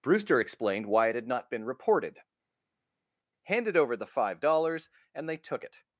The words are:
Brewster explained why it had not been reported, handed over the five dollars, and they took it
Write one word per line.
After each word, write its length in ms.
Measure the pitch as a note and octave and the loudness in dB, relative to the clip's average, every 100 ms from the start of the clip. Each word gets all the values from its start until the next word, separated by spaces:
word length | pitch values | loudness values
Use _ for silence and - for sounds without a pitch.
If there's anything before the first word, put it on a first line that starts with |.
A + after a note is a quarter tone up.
Brewster 380 | C3+ G#3 G#3 C3+ | 4 2 4 2
explained 480 | G#2 - G#2+ G2 G#2 | 2 -2 -2 -2 2
why 220 | A2 A2+ | 2 2
it 60 | |
had 140 | A#2+ A#2 | 0 -4
not 220 | B2 - | -6 -4
been 160 | A#2 A2 | -8 -8
reported, 540 | C3 - F#3+ D#2 - _ _ _ _ _ _ _ _ _ _ _ _ | -4 2 2 0 -12 _ _ _ _ _ _ _ _ _ _ _ _
handed 340 | - A3 A3 F3 | -4 -2 2 2
over 200 | C3+ A2+ | 2 -2
the 100 | G#2 | -4
five 340 | - G#2 F2 | -2 -2 0
dollars, 480 | D3 D#3+ D#3+ E3 - _ _ | 0 2 0 -4 -10 _ _
and 160 | D3 D#3+ | -12 -10
they 80 | D#3+ | -10
took 280 | - B2+ | -8 -10
it 200 | - - _ | -10 -18 _